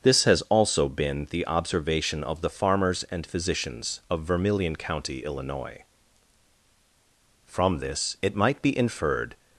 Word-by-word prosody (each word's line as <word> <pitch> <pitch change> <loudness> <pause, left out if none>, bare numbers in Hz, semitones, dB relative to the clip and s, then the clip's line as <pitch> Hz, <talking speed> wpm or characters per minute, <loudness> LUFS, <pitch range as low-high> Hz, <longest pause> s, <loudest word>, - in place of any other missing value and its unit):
This 130 +1 +8
has - - +6
also 105 -8 +4
been 70 +1 -3
the 85 +1 -2
observation 80 -2 0
of 80 0 -6
the - - 0
farmers 95 -2 +1
and 85 -4 -5
physicians 85 0 -3
of 80 - -2
Vermilion 90 -1 0
County, 65 - -5
Illinois. 70 -2 -7 1.6
From 90 -4 +1
this 65 +1 -2
it 100 +1 0
might 125 +8 +2
be 140 -3 +2
inferred 120 -3 -1
85 Hz, 130 wpm, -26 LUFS, 75-100 Hz, 1.6 s, This